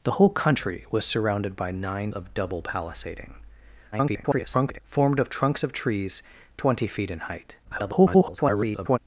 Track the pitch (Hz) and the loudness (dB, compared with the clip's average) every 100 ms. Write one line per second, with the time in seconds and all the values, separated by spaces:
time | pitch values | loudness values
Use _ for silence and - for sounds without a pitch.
0 | - - 196 - 156 135 98 90 - 110 | -2 4 4 6 2 2 -2 -8 -4 -2
1 | - 117 107 101 101 95 90 92 95 98 | 0 0 0 0 -2 -4 -6 -4 -4 -4
2 | 104 98 90 - 92 90 - 95 82 - | -4 -6 -8 -6 -4 -4 -6 -6 -6 -8
3 | 87 85 - - - - - - - 107 | -8 -10 -14 -18 -20 -20 -20 -20 -8 -2
4 | 143 104 - 135 - 127 135 - - - | -2 -2 0 -2 0 0 0 -4 -4 2
5 | 139 139 127 - 139 143 139 - 131 101 | 2 2 0 0 -2 0 -4 -2 -2 -2
6 | 95 - - - - - 139 120 104 - | -2 -4 -6 -20 -20 -2 0 0 -2 -4
7 | 95 82 - 85 - - - - 101 - | -6 -6 -8 -12 -14 -20 -14 -8 -2 6
8 | 190 190 - - 143 104 110 107 98 123 | 8 8 4 2 2 2 0 -2 0 0